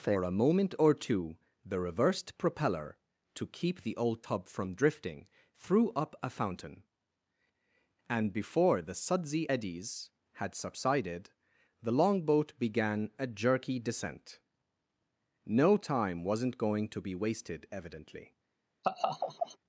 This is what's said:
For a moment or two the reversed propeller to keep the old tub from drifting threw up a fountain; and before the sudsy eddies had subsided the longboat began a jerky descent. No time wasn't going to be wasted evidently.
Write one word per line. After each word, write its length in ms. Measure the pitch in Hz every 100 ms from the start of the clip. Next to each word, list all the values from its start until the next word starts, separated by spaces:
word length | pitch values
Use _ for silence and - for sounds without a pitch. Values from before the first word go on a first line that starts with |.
For 220 | - 101
a 80 | 90
moment 420 | 95 131 185 196 -
or 160 | 156
two 420 | 147 - 101 82 80 _ _
the 160 | - 92
reversed 600 | 87 82 147 196 - -
propeller 580 | 170 - 143 82 73 - _ _ _
to 100 | -
keep 360 | - - 175 180
the 140 | 113 -
old 260 | 120 113
tub 260 | - 104 -
from 280 | - 95
drifting 520 | 90 147 - 90 71 - _ _
threw 340 | _ - 202 233
up 220 | 139 156 -
a 80 | 131
fountain; 540 | - 104 90 80 82 _ _ _ _ _ _ _ _ _ _ _ _ -
and 240 | 117 110
before 520 | 98 101 165 180 107
the 100 | 80
sudsy 580 | 90 - 185 151 156 156
eddies 640 | 131 101 85 107 - - _ _
had 240 | - 98 -
subsided 760 | 95 - 127 139 90 87 - _ _ _ _ _
the 120 | 113
longboat 640 | 127 185 196 156 151 147 -
began 520 | 117 110 107 107 107 -
a 80 | 131
jerky 500 | 101 117 131 131 127
descent. 600 | 117 - 87 65 - - _ _ _ _ _ _ _ _ _ _ -
No 300 | 113 165 208
time 480 | - 135 101 85
wasn't 340 | 90 110 127 117
going 300 | 110 107 107
to 120 | 104
be 140 | 95
wasted 540 | 90 107 110 - 80 -
evidently. 640 | 98 85 80 78 - - _ _ _ _ _ - - - - 269 - - -